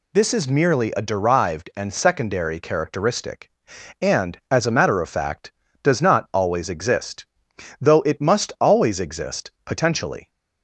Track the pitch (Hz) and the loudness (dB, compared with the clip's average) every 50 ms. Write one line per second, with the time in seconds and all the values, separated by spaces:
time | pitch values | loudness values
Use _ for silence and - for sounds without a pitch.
0 | _ _ _ 190 214 - - 226 147 127 135 143 165 175 160 131 113 110 - - | _ _ _ 0 2 2 0 -2 -2 0 0 2 2 2 2 2 0 -2 -2 -6
1 | 104 104 110 98 98 117 131 131 110 90 82 78 - - _ 101 101 101 - - | -4 -4 -4 0 2 4 4 4 2 0 -2 -6 -10 -14 _ -8 -8 -8 -6 0
2 | - 180 175 - 120 104 98 90 82 80 80 82 - - 101 82 78 - - 98 | 0 0 0 0 -6 -4 -4 -4 -4 -4 -6 -8 -8 -6 -4 -4 -4 -6 -6 -2
3 | 95 120 120 - - - - _ - _ _ _ _ _ - - - - - _ | -2 -2 -2 -4 -10 -10 -14 _ -18 _ _ _ _ _ -20 -20 -20 -20 -10 _
4 | 180 202 185 117 95 90 - - _ _ 135 123 104 120 113 135 175 170 110 92 | 0 0 2 2 0 -2 -6 -12 _ _ 0 2 2 2 2 2 2 2 2 -2
5 | 82 - - 85 73 73 76 _ - - _ _ _ _ _ _ - 143 131 113 | -2 -4 -4 -6 -4 -4 -6 _ -12 -20 _ _ _ _ _ _ 2 2 2 4
6 | 151 190 156 110 - _ - 95 95 90 87 87 82 92 90 78 87 120 113 - | 4 4 2 2 0 _ -2 0 0 0 -2 -4 -4 -6 -8 -6 -2 -2 -2 -2
7 | - - - - - _ _ _ _ _ _ - - - - _ 127 147 151 156 | -2 -8 -16 -18 -20 _ _ _ _ _ _ -20 -20 -20 -14 _ 4 4 4 6
8 | - 151 147 - 147 160 202 208 - - - _ 117 147 202 233 185 117 98 90 | 4 0 -2 0 2 2 2 2 0 -8 -4 _ 4 4 4 4 4 0 0 -2
9 | 92 73 71 - 71 67 - - _ - _ _ _ - 110 - 160 165 160 - | -6 -6 -6 -8 -8 -8 -8 -12 _ -16 _ _ _ -10 -6 -2 -2 -2 -2 -2
10 | - 73 62 - - _ _ _ _ _ _ _ | -6 -8 -8 -12 -14 _ _ _ _ _ _ _